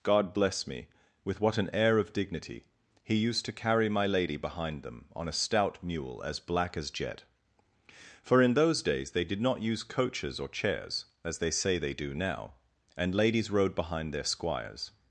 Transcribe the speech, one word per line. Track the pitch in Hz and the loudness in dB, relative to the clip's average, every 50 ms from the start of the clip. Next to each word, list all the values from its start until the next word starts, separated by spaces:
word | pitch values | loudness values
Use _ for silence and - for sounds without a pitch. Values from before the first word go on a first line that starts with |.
| _ | _
God | 104 101 104 101 90 90 | 6 4 4 4 2 2
bless | 101 101 95 - - - | 2 2 2 2 -2 -8
me, | - 67 62 - _ _ _ _ _ _ _ _ | -8 -10 -10 -12 _ _ _ _ _ _ _ _
with | 98 95 92 | -6 -2 2
what | 104 110 107 | 2 2 2
an | 110 98 - - | 2 -2 0 0
air | 101 110 113 113 | 2 4 4 4
of | 110 98 - - | 4 2 0 -2
dignity | 101 98 - - 78 - - 60 57 _ _ _ _ _ _ _ _ _ | -4 -4 -2 -6 -8 -8 -10 -14 -14 _ _ _ _ _ _ _ _ _
he | - 110 | 0 0
used | 110 110 117 113 - - | 2 2 2 0 -2 -4
to | - | -6
carry | 110 - - 113 113 113 110 107 | -10 -4 0 2 4 4 4 2
my | 104 101 101 | 2 2 2
lady | 98 98 92 90 76 73 | 2 2 2 2 0 -2
behind | 71 - 76 - 85 82 80 78 69 - | -4 -4 -6 -4 -4 -4 -4 -6 -6 -10
them | 60 60 58 - - - | -12 -12 -14 -18 -12 -10
on | - 82 | -6 -6
a | 80 78 | -4 -4
stout | - - - 113 107 101 90 - - - | -4 -2 0 2 2 2 0 -2 -6 -6
mule | 87 85 80 67 64 60 53 - | -6 -4 -4 -6 -6 -8 -8 -8
as | 76 76 - | -6 -8 -8
black | _ - 87 87 90 87 - | _ -2 0 0 0 0 -4
as | 87 73 71 | -6 -8 -6
jet! | - - 69 60 - - - _ _ _ _ _ _ _ _ _ _ _ _ - - - - - - - _ | -6 -6 -6 -6 -6 -12 -18 _ _ _ _ _ _ _ _ _ _ _ _ -20 -20 -20 -20 -20 -20 -20 _
for | - 123 127 | 6 8 8
in | 127 123 120 | 8 8 6
those | 143 156 165 156 - | 6 4 4 4 2
days | - 87 71 67 67 - | 0 0 0 0 -2 -2
they | - 87 87 | 0 -2 0
did | 85 98 98 | 0 -2 0
not | 113 131 131 - | 0 0 0 0
use | 107 113 113 107 - | -2 -2 -2 -2 -4
coaches | - - - 127 123 - - - 71 64 - | -4 -2 0 0 0 -2 -4 -6 -6 -6 -6
or | 69 | -8
chairs, | 69 - - - 104 82 57 - 90 - - - _ _ _ - | -6 -4 -2 0 0 0 -2 -6 -8 -8 -8 -8 _ _ _ -8
as | 82 80 - | -8 -4 -2
they | 87 82 | -2 0
say | 78 - - 98 92 | 0 0 2 2 2
they | 85 76 71 69 | 2 0 -2 -4
do | - 73 69 69 | -4 -6 -6 -4
now, | 76 92 95 76 58 52 52 - _ _ _ _ _ _ _ _ | -2 -2 -2 -4 -6 -8 -12 -14 _ _ _ _ _ _ _ _
and | - 90 92 90 | -2 -2 0 2
ladies | 101 107 113 113 117 104 - | 4 4 4 4 2 0 2
rode | 101 101 98 95 87 | 2 4 4 4 2
behind | - 82 82 85 80 80 78 73 | -2 -4 -2 -4 -4 -4 -4 -4
their | 73 65 | -4 -4
squires. | - - - - 85 73 64 53 52 52 - - - _ _ _ _ | -4 -4 -4 -2 -4 -4 -4 -6 -8 -10 -12 -14 -14 _ _ _ _